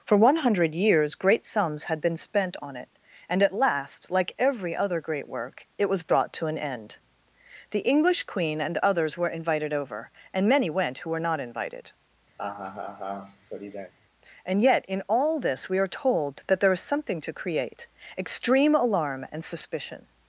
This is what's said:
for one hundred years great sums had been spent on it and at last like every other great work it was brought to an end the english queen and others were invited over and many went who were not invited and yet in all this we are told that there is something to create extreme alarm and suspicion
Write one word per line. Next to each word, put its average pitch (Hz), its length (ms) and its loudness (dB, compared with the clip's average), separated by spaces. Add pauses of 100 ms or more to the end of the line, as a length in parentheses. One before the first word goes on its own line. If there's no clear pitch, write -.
for 208 140 4
one 233 200 6
hundred 190 360 2
years 165 400 4
great - 320 2
sums 156 380 -2
had 156 180 -2
been 170 160 0
spent 185 420 -2
on 139 160 -12
it 123 140 -12 (400)
and 190 140 4
at 190 100 2
last 156 560 -2
like 185 300 0
every 220 360 0
other 180 240 0
great 151 280 -4
work 123 400 -8 (100)
it 202 80 2
was 185 160 0
brought 147 320 2
to 165 140 -2
an 156 100 -2
end 123 400 -6 (720)
the - 160 -2
english 311 380 4
queen 156 380 -2
and 156 180 -2
others 170 360 2
were 175 140 0
invited 156 440 -2
over 131 360 -4 (240)
and 196 160 2
many 240 220 4
went 151 260 -2
who - 140 -6
were 165 160 -2
not 165 120 0
invited 117 520 -6 (2500)
and 190 180 0
yet 226 280 4
in 190 180 -4
all 277 320 2
this 147 300 -4
we 190 80 0
are 190 100 2
told 165 600 -2
that 190 120 2
there 190 140 4
is 180 80 -2
something 214 400 -2
to - 180 -10
create - 480 -4 (300)
extreme 269 580 2
alarm 156 560 0
and 156 100 -8
suspicion - 680 -4 (220)